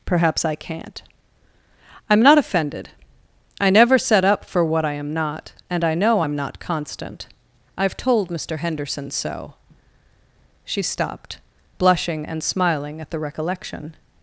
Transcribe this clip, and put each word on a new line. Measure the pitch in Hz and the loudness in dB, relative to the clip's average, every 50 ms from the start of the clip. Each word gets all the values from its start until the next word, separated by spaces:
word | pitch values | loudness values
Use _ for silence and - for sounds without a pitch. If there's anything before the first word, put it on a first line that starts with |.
| _ | _
"Perhaps | - 185 170 170 160 156 - - | 0 2 2 2 2 0 0 -4
I | 160 151 | -4 -4
can't. | - - - 160 165 - - - - - - _ _ _ _ _ _ _ _ _ _ _ _ _ _ _ - - - _ - | -6 -8 -12 -10 -10 -12 -14 -16 -16 -18 -18 _ _ _ _ _ _ _ _ _ _ _ _ _ _ _ -20 -20 -20 _ 2
I'm | 214 214 233 | 4 6 8
not | 269 311 311 | 8 8 8
offended. | - - - 170 156 147 - 98 - - - _ - _ _ _ _ _ _ _ _ _ _ - | 4 2 0 0 0 0 -6 -8 -12 -12 -18 _ -20 _ _ _ _ _ _ _ _ _ _ 0
I | 196 190 | 2 4
never | 190 208 233 233 262 247 | 8 6 8 8 6 2
set | - - 226 196 185 | 4 4 4 4 6
up | 196 208 - - | 4 2 2 -2
for | - - 180 170 | -2 0 0 2
what | 156 160 160 156 | 2 0 0 0
I | 151 147 | -2 -4
am | 147 147 147 156 | -4 -6 -4 -4
not, | 160 156 151 147 - - - - - _ _ | -2 -2 -4 -4 -8 -12 -16 -20 -20 _ _
and | 180 175 170 | -2 0 0
I | 160 160 | 0 2
know | 170 196 226 233 196 | 2 2 2 2 2
I'm | 160 147 147 | 2 0 -2
not | 147 143 - - - | -4 -4 -6 -8 -10
constant. | - - 170 156 151 - - - - - - - - - - _ _ _ _ _ _ _ _ | -6 -4 -4 -4 -4 -8 -10 -10 -10 -12 -12 -14 -18 -20 -20 _ _ _ _ _ _ _ _
I've | - 196 190 - | -2 -2 -2 -2
told | - - 262 247 220 190 170 | -2 0 2 2 2 0 -2
Mister | 170 160 - - 160 143 | -6 -8 -6 -6 -6 -4
Henderson | 151 170 160 147 151 147 - 147 139 - | -4 -4 -4 -4 -6 -6 -8 -8 -8 -8
so" | - - - 151 147 80 78 - - _ _ _ - _ _ _ _ _ _ _ _ _ _ _ _ _ _ _ _ _ _ | -8 -6 -6 -6 -6 -6 -10 -12 -16 _ _ _ -20 _ _ _ _ _ _ _ _ _ _ _ _ _ _ _ _ _ _
She | - - 196 | -8 -6 -4
stopped, | 185 - - - 160 147 - - - _ - - _ _ _ _ _ _ _ _ | -4 -4 -4 -4 -6 -6 -6 -14 -14 _ -18 -20 _ _ _ _ _ _ _ _
blushing | 180 180 180 160 - - 160 156 147 | 4 4 4 4 0 -4 -6 -6 -6
and | - 160 160 - | -6 -6 -6 -6
smiling | - - 190 180 175 160 143 143 147 151 160 | -4 -2 0 0 0 0 -2 -4 -8 -10 -10
at | 156 _ | -10 _
the | - 156 | -6 -6
recollection. | 156 147 - - 156 170 190 - - - - - - 170 156 - _ _ _ _ | -6 -6 -6 -6 -4 -4 -4 -6 -8 -12 -10 -10 -10 -12 -14 -16 _ _ _ _